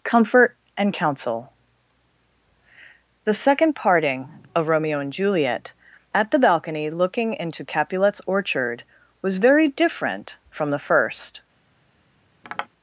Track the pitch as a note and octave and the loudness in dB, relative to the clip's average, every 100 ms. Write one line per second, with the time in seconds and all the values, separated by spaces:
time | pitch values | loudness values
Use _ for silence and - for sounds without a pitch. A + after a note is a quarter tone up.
0 | - A#3+ A3 B3 A#3+ _ _ - G3+ - | 2 2 4 4 4 _ _ -4 -2 0
1 | D#3+ C3+ - A2+ B2+ _ _ _ _ _ | -2 -2 -4 -6 -8 _ _ _ _ _
2 | _ _ _ _ _ _ _ - - _ | _ _ _ _ _ _ _ -20 -20 _
3 | _ _ - G#3 - C#4 D#4+ C#4+ G#3+ F3 | _ _ -2 2 2 4 2 2 2 2
4 | D3+ C3 C3+ E3+ - E3+ D#3 D#3 D#3 D3 | 2 -4 -10 -18 -6 -4 0 0 0 -4
5 | C#3 C#3 G3 F#3 C3+ A#2 - _ _ _ | -6 -4 -2 0 0 -2 -8 _ _ _
6 | _ F#3+ G#3 D4+ A#3+ E3+ E3+ D#3 D3+ E3 | _ -2 0 4 4 4 0 -6 -6 -2
7 | F#3 A#3+ A3+ G#3+ E3+ - C#3+ D#3 D3+ F#3 | -2 0 -4 -4 -8 -8 -6 -4 -2 0
8 | G3+ - - F#3+ F#3+ C#3 A#2+ A#2+ - _ | 0 0 -4 -4 -2 -4 -4 -6 -14 _
9 | _ _ F#3+ F#3+ A#3+ D4 D#4 - E4 - | _ _ -4 2 4 6 2 2 -2 0
10 | B2+ F#2+ - - _ - D3+ C#3+ - D#3+ | -6 -6 -12 -20 _ -6 -4 -4 2 2
11 | A2 - - - _ _ _ _ _ _ | 2 -2 -4 -8 _ _ _ _ _ _
12 | _ _ _ _ - - - _ | _ _ _ _ -12 -12 -12 _